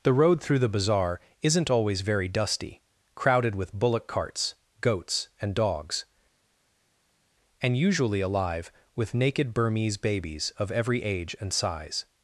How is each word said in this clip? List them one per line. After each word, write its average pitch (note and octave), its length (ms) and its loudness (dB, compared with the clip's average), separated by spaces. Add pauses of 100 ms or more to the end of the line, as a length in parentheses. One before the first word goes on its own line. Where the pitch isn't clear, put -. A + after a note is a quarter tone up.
The C3+ 100 4
road D#3+ 280 6
through C#3+ 180 2
the B2 100 4
bazaar G2 500 0 (220)
isn't D#3 280 2
always G#2+ 320 2
very G2 260 0
dusty, F#2+ 540 -4 (320)
crowded B2 420 2
with F#2+ 180 -6
bullock A2+ 340 0
carts, - 480 -4 (260)
goats, - 480 -2 (100)
and G2+ 140 -4
dogs, F#2 520 -2 (1500)
and B2+ 160 2
usually C3+ 440 2
alive F#2 500 -2 (240)
with A2+ 200 -2
naked C3 380 0
Burmese A2 440 0
babies E2+ 640 -4
of G2 120 -2
every A#2+ 320 0
age F#2 380 -4
and G2 120 -4
size. D#2+ 520 -4 (200)